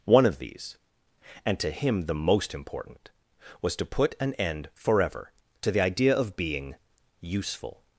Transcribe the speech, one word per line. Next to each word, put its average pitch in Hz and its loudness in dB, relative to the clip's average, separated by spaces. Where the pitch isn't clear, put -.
One 123 8
of 76 0
these, - -14
and 101 0
to 80 -2
him 104 -2
the 78 -2
most 87 2
important, - -14
was 87 -2
to - -4
put - 0
an 135 -2
end 78 -4
forever 87 0
to 107 0
the 98 2
idea 120 2
of 110 -4
being 71 -6
"useful." - -6